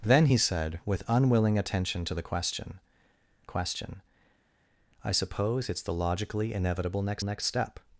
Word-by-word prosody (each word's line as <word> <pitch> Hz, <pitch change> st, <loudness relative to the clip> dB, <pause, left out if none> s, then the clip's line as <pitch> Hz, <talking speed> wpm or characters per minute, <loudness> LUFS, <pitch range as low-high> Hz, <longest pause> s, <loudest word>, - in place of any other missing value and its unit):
Then 135 Hz, +8 st, +8 dB
he 135 Hz, -4 st, +6 dB
said, 85 Hz, -6 st, +1 dB
with 100 Hz, -4 st, -2 dB
unwilling 115 Hz, -4 st, +5 dB
attention 90 Hz, -3 st, -1 dB
to -, -, -3 dB
the 85 Hz, -, -4 dB
question 85 Hz, +1 st, -4 dB, 0.7 s
question: 90 Hz, 0 st, -4 dB, 1.0 s
"I -, -, -2 dB
suppose 115 Hz, +5 st, 0 dB
it's 90 Hz, +1 st, -3 dB
the -, -, -4 dB
logically 105 Hz, +6 st, -2 dB
inevitable 90 Hz, 0 st, -2 dB
next 100 Hz, 0 st, -3 dB
next 105 Hz, +1 st, -4 dB
step." -, -, -1 dB
100 Hz, 145 wpm, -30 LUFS, 90-110 Hz, 1.0 s, Then